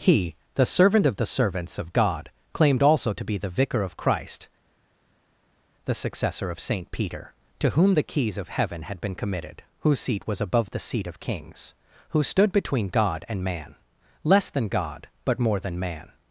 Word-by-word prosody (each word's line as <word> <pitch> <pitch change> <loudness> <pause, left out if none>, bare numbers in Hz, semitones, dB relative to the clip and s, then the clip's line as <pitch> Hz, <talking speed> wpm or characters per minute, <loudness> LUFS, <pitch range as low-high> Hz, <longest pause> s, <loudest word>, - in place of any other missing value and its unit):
He, 95 - +3 0.2
"the 130 - +5
servant 195 - +6
of 130 -9 +2
the 115 - 0
servants 95 -9 +1
of 85 +1 -7
God," 95 -9 +1 0.2
claimed 145 -5 +4
also 145 -6 +5
to - - -8
be 105 - -2
the 100 -3 -6
Vicar 125 -1 +1
of 90 -5 -8
Christ, - - -2 1.4
the - - -1
successor 95 - +1
of 85 - -8
Saint 100 -9 -1
Peter, - - -6 0.3
to - - +2
whom 190 +6 +4
the 150 - +3
keys 115 - -2
of - - -6
heaven 85 -2 -3
had 95 0 -9
been 95 -2 -4
committed, 95 -2 -6 0.2
whose 150 -3 +3
seat 110 -7 +1
was 105 -2 -2
above 105 +1 0
the - - -6
seat - - +1
of - - -10
kings, - - -6 0.4
who 155 - +2
stood 195 +6 +3
between 130 - 0
God 95 -5 0
and 100 -5 -5
man," 85 -5 -6 0.5
less 195 +5 +5
than 110 - -2
God, - - -4 0.2
but - - 0
more 110 -5 +1
than 90 -3 -6
man." 85 -4 -6
105 Hz, 190 wpm, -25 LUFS, 90-140 Hz, 1.4 s, servant